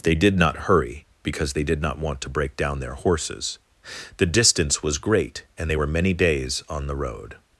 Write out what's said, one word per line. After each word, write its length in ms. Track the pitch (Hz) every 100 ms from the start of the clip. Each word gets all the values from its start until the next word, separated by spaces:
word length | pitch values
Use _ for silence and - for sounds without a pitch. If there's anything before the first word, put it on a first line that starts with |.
They 120 | 82
did 220 | 82 101 95
not 200 | 82 - -
hurry, 380 | 90 62 - _ _
because 300 | - - 76
they 100 | 80
did 180 | 73 78
not 180 | 76 67
want 220 | 76 69
to 80 | -
break 260 | 71 71
down 260 | - 76 71
their 140 | 64
horses. 640 | 67 95 82 - 50 - - _ _ - - - -
The 80 | 87
distance 560 | 95 117 - 73 -
was 160 | 78 73
great, 480 | - 107 76 - - -
and 140 | 82
they 60 |
were 140 | 76 73
many 260 | 80 92
days 500 | 85 87 71 64 - -
on 200 | 76 71
the 80 | 69
road. 400 | 65 55 - - _